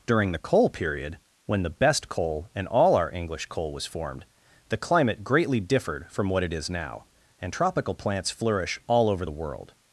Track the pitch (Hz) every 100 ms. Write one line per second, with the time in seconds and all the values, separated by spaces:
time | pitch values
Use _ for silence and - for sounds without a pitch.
0 | - 113 98 82 - 190 233 - 85 71
1 | 71 87 _ _ - 101 85 - 131 147
2 | - - 82 78 87 104 95 123 175 123
3 | 80 87 85 80 - - 80 71 - 82
4 | 76 65 - _ _ _ _ 113 - 175
5 | 123 101 101 143 147 123 90 131 - 73
6 | - - 98 92 90 80 76 90 73 55
7 | - _ _ _ 90 - 185 - - 95
8 | 104 98 - - 113 101 85 - - 120
9 | 110 95 87 76 80 55 50 _ _